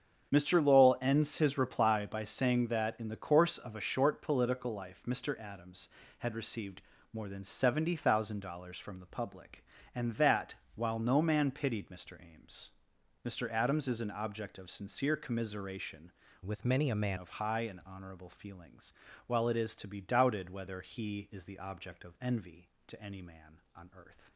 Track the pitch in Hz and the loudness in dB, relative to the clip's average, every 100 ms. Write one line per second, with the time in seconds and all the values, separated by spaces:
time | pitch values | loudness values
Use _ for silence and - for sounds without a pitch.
0 | _ _ _ 143 - 175 143 135 131 123 | _ _ _ 4 6 4 8 10 10 8
1 | 131 143 147 - 151 139 127 - 110 107 | 4 4 4 2 2 2 0 4 4 4
2 | 104 110 107 - 127 123 117 113 110 - | 0 -6 -4 0 2 2 2 0 0 -4
3 | 113 110 - 151 170 - - 107 - - | -8 -8 4 6 6 0 -8 -8 -4 2
4 | 143 151 - 139 120 127 123 104 95 - | 2 2 -2 2 2 0 -4 -6 -8 -10
5 | - 123 - 135 104 98 90 90 - - | -4 -4 -4 -6 -8 -12 -14 -14 -14 -18
6 | - _ 120 110 110 - 101 92 _ - | -20 _ -6 -4 -6 -6 -6 -10 _ -20
7 | _ 110 104 98 95 - 127 135 160 165 | _ -8 -6 -6 -6 2 2 2 -2 2
8 | 131 110 107 104 95 87 90 87 - 92 | 4 4 2 -4 -6 -10 -10 -12 -10 -12
9 | 90 - 117 92 - - _ - - 123 | -10 -6 -6 -8 -18 -20 _ -20 -10 -4
10 | 120 107 151 110 92 - _ 110 113 113 | -4 4 4 4 0 -14 _ -4 -2 0
11 | 113 139 165 151 143 - 139 110 87 - | 2 4 4 2 0 0 -2 -2 -8 -14
12 | - 90 85 78 - - - _ _ _ | -14 -16 -18 -20 -16 -14 -16 _ _ _
13 | _ _ 123 - 117 110 123 151 131 113 | _ _ -6 -4 -2 2 2 2 0 -2
14 | 107 95 107 101 101 - 92 - 104 - | -2 -4 -6 -4 -10 -10 -12 -10 -8 -2
15 | 139 151 - 117 110 104 98 95 - 76 | -2 -2 -2 -2 -2 -4 -6 -6 -8 -12
16 | 85 _ _ _ 92 104 120 131 151 107 | -20 _ _ _ -6 -2 0 2 2 0
17 | 104 92 90 - 107 113 113 90 92 95 | 0 -2 -8 -6 -2 -2 -4 -8 -14 -14
18 | 95 92 90 - 104 95 80 60 - _ | -12 -14 -16 -14 -14 -14 -18 -16 -16 _
19 | - - - 120 117 117 110 - 101 101 | -20 -20 -2 2 2 2 0 -4 -8 -10
20 | 95 123 127 104 90 95 95 92 - - | 2 4 6 4 -6 -8 -8 -8 -8 -6
21 | 107 104 98 101 92 95 95 92 92 85 | -4 -6 -8 -12 -12 -10 -10 -10 -12 -14
22 | 90 - 127 120 90 82 - _ - - | -18 -8 -2 -2 -2 -18 -20 _ -18 -14
23 | 104 98 87 80 78 80 _ - 87 92 | -12 -12 -14 -18 -20 -20 _ -20 -20 -20
24 | 85 - - | -20 -20 -20